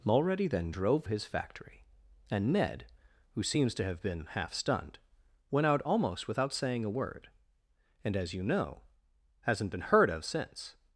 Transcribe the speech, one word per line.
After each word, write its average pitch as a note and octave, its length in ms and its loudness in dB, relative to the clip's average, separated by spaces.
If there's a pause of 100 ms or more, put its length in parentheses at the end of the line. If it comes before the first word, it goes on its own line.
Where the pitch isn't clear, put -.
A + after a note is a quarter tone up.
Mulready F3+ 440 4
then E2+ 240 -2
drove G#2+ 360 2
his G#2 200 -4
factory, - 600 -8 (460)
and G#2+ 220 2
Ned, D#3+ 340 0 (460)
who G#2+ 100 -4
seems C#3 320 2
to G2 100 -2
have F#2 180 -4
been E2+ 240 -4
half - 260 -6
stunned, - 460 -2 (520)
went D3 160 4
out D3 160 4
almost D3 480 0
without C3 260 -2
saying B2 300 -2
a G#2+ 60 -2
word, A2+ 400 -6 (720)
and, G2+ 120 0
as F2+ 180 -2
you F#2 80 -4
know, A#2 400 -2 (600)
hasn't G#2+ 300 0
been F2+ 100 -6
heard G#3+ 280 6
of D#2+ 140 -4
since. - 520 -8 (200)